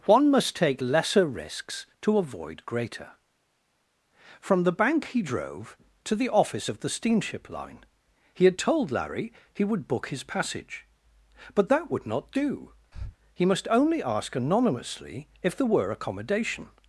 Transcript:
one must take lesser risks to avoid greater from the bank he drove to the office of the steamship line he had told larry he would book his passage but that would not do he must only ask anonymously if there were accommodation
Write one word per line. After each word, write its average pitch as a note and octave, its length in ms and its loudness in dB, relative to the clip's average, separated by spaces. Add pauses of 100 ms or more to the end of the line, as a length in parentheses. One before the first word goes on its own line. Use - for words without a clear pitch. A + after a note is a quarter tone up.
one C#4 260 6
must C4 240 2
take C#3 260 2
lesser D3+ 460 4
risks - 600 -10 (180)
to G#3+ 140 2
avoid F2 480 -6
greater - 460 -6 (1300)
from F3+ 240 2
the F3 140 2
bank C#4+ 300 2
he A#3+ 140 -2
drove F#2+ 560 -8 (280)
to A2 100 0
the A#3+ 140 -2
office D#3 400 2
of A2+ 140 -6
the C#3 80 -4
steamship - 600 -2
line C#2+ 340 -12 (480)
he F3+ 140 4
had F#3 140 6
told B3+ 320 2
larry F#2 420 -4 (180)
he G3+ 120 -2
would G3+ 240 -2
book A#2 220 -2
his C3+ 120 -6
passage - 640 -8 (680)
but G3+ 140 4
that C#4+ 200 2
would - 160 -2
not A2+ 260 -4
do C4+ 420 -4 (600)
he F3+ 100 0
must F#3 240 2
only D4 340 2
ask G#2+ 320 -2
anonymously C3+ 920 -2 (140)
if F3+ 120 0
there A3+ 200 0
were G#2 160 2
accommodation A#2+ 800 -6 (180)